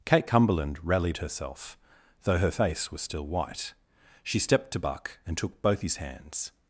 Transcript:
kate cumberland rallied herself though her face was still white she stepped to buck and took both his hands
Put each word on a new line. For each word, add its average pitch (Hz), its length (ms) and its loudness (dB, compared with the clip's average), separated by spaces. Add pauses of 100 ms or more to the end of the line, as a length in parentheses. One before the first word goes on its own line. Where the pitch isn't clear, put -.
kate 160 220 4
cumberland 87 580 4
rallied 87 340 2
herself - 600 -8 (460)
though 92 160 2
her 90 120 4
face 87 400 0
was 73 100 -10
still 73 260 -6
white 80 460 -4 (500)
she - 160 -2
stepped - 320 2
to 92 80 -4
buck 69 480 -6
and 82 120 -4
took - 240 -6
both 104 220 2
his - 160 -4
hands 67 540 -10 (180)